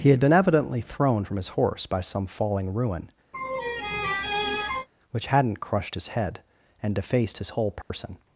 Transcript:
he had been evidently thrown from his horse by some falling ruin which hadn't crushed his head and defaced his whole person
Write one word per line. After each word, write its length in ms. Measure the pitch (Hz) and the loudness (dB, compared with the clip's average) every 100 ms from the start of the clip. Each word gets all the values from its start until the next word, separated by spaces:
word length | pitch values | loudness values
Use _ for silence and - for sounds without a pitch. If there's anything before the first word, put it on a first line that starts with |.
he 80 | 139 | 8
had 100 | 135 | 6
been 140 | 139 | 8
evidently 480 | 175 190 156 139 127 | 6 6 4 2 -4
thrown 440 | - - 139 110 | -6 0 2 2
from 120 | 98 | 0
his 140 | 98 90 | -4 -2
horse 360 | - 110 90 | 0 0 0
by 140 | - 95 | -2 -2
some 260 | 90 101 | -2 -4
falling 480 | 95 - 107 98 95 | -4 -2 0 0 -2
ruin 380 | 101 123 85 - _ _ - 523 523 480 480 415 415 392 392 403 415 415 415 - 1047 - _ _ | -2 -2 -4 -8 _ _ -10 -6 -6 -6 -6 -6 -4 -4 -4 -4 -2 -2 -4 -4 -8 -10 _ _
which 160 | 113 - | -8 2
hadn't 340 | 139 127 101 | 2 2 -2
crushed 320 | - 104 - | -2 -2 -2
his 140 | - - | -6 -4
head 340 | 120 95 - _ _ _ _ | -2 -4 -6 _ _ _ _
and 140 | 107 | -2
defaced 420 | 101 - 127 113 - | -2 0 0 0 -2
his 140 | - | -4
whole 200 | - 104 | -2 -2
person 460 | - - - - - _ | -4 -6 -6 -6 -14 _